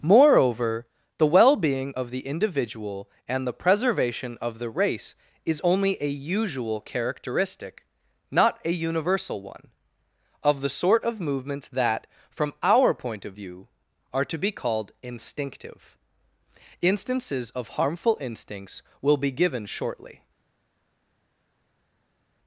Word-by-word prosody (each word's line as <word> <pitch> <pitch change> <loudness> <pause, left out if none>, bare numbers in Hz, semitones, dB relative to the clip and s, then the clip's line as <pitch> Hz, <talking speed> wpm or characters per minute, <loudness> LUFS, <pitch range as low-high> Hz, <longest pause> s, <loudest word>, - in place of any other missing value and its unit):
Moreover, 125 - +6 0.3
"the 155 - +6
well 225 - +8
being 140 - -1
of 130 -2 -5
the 130 +1 -7
individual 120 - -3 0.2
and 130 +1 -2
the 125 - -5
preservation 175 - +1
of 120 -1 -5
the 120 -1 -5
race" - - -1 0.3
is 160 -2 -1
only 195 +2 +3
a 145 - 0
usual 140 - -3
characteristic, - - -4 0.4
not - - +4
a 170 - +2
universal 165 - -1
one, 100 - -16 0.7
of 145 -2 +3
the 140 - -1
sort 185 - +5
of 230 -2 -2
movements 140 -3 -4
that, 120 -4 0 0.2
from 150 -2 -3
our 235 +8 +6
point 110 -6 -8
of 100 - -9
view, 95 -2 -13 0.4
are 135 +1 +1
to 165 - -3
be 200 +6 0
called 110 - -3
instinctive; 125 - -5 0.8
instances 190 - +1
of 125 -2 -8
harmful 175 - +1
instincts 105 -6 -6 0.2
will 145 +2 +4
be 140 0 -1
given 130 -5 0
shortly. - - -6
140 Hz, 125 wpm, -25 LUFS, 120-175 Hz, 0.8 s, well